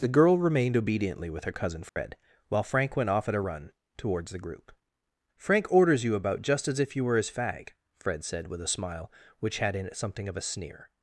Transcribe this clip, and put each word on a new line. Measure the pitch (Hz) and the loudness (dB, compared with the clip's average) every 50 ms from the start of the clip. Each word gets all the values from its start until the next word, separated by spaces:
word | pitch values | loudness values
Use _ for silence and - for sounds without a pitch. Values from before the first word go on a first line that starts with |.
The | - 123 127 | 0 4 6
girl | 143 160 175 185 180 | 8 8 8 6 4
remained | 175 170 156 135 123 123 123 | 4 4 4 4 2 4 2
obediently | 120 107 104 107 107 101 95 - - 87 82 | 2 2 2 2 2 2 0 -2 -4 -6 -6
with | 78 78 - | -6 -4 -6
her | 95 | -6
cousin | 90 - - 90 82 80 82 | -4 -4 -4 -4 -4 -6 -10
Fred, | - _ - - - - _ _ _ _ _ _ _ | -8 _ -8 -8 -8 -10 _ _ _ _ _ _ _
while | 104 104 104 | -2 -2 0
Frank | - - 131 135 135 - | 0 0 0 0 0 0
went | 143 123 101 | 0 0 2
off | 98 107 - - | 2 0 0 0
at | 104 | -2
a | 104 | -2
run | 98 95 80 76 73 - _ _ _ _ _ | -2 -2 -6 -8 -12 -16 _ _ _ _ _
towards | - - 110 92 87 85 - | -6 -4 -2 -2 -2 -4 -8
the | - 87 | -12 -10
group. | - 85 78 - _ - - _ _ _ _ _ _ _ _ _ _ _ _ | -10 -10 -12 -12 _ -20 -20 _ _ _ _ _ _ _ _ _ _ _ _
"Frank | _ - - 196 214 196 - | _ 0 2 2 2 2 6
orders | 175 185 180 170 151 123 113 | 6 6 8 8 4 4 2
you | 117 107 | 0 0
about | 101 92 98 98 - | 0 0 -2 -2 -2
just | 104 - 143 147 - 151 | 0 0 0 0 0 -4
as | 135 135 | 0 0
if | 139 - - | -2 -2 -2
you | 135 127 | -2 0
were | 123 120 | 2 2
his | 113 104 - | 2 0 0
fag," | - 123 120 107 87 - - - _ _ _ _ _ _ | -4 -6 -6 -4 -6 -8 -14 -18 _ _ _ _ _ _
Fred | - 98 85 78 78 | -4 -4 -4 -4 -6
said, | - - 85 80 | -6 -6 -6 -6
with | 87 90 85 | -8 -8 -6
a | 85 80 - | -4 -4 -4
smile | - 98 90 85 82 82 - _ - - - _ _ | -4 -4 -8 -8 -10 -12 -14 _ -20 -20 -20 _ _
which | - 110 - | -4 -4 -2
had | - 117 101 95 | -2 -2 -2 -2
in | 98 95 | -4 -6
it | 95 - | -8 -8
something | - - 104 - - 98 101 | -6 -8 -6 -6 -6 -8 -6
of | 87 | -6
a | 95 | -6
sneer. | - - - 104 87 - - - - _ _ _ | -6 -6 -8 -8 -10 -12 -12 -18 -20 _ _ _